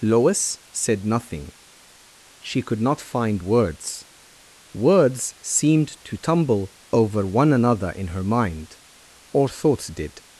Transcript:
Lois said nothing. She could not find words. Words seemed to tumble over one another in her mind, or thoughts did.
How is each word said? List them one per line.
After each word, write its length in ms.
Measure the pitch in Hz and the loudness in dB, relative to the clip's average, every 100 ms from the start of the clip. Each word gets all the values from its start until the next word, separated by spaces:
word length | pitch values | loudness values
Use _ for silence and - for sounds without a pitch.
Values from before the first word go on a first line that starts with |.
Lois 560 | 107 113 143 202 - - - | 4 4 4 2 -4 -6 -10
said 340 | - - 104 | -6 -2 -2
nothing. 460 | 104 117 - 80 71 - - - - - - - - - | 0 -2 -4 -12 -12 -18 -20 -20 -20 -20 -20 -20 -20 -18
She 220 | - 131 | -6 -6
could 200 | - 110 | -2 0
not 180 | 120 151 | 0 -2
find 440 | - 127 113 104 | -4 -2 0 -2
words. 640 | 85 117 98 73 - - - - - - - - - | 2 2 2 -4 -12 -12 -16 -20 -20 -20 -20 -20 -16
Words 640 | 101 127 190 135 127 - - | 0 4 4 4 0 -10 -10
seemed 560 | - - 151 156 147 - - | -6 0 2 2 0 -6 -12
to 100 | |
tumble 580 | 104 - 170 143 104 95 - - | -8 -2 0 2 0 -2 -12 -2
over 320 | 117 110 107 | 2 2 0
one 260 | 98 104 151 | 0 2 4
another 380 | 131 120 113 90 | 4 4 2 -2
in 180 | - 92 | -6 -6
her 160 | 92 | -4
mind, 540 | 95 117 104 78 78 - - - - - - | -2 0 -2 -4 -14 -20 -20 -20 -20 -20 -4
or 160 | 143 139 | 0 0
thoughts 400 | - 156 127 - | 0 0 0 -4
did. 340 | 82 78 - - | -10 -10 -12 -20